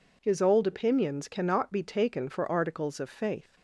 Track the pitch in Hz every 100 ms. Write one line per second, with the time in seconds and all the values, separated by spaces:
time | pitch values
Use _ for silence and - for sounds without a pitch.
0 | _ _ 214 185 185 214 190 - 226 262
1 | 165 139 - - 180 196 - 202 175 202
2 | 233 156 131 - - 170 160 - 151 -
3 | 135 - 214 156 - _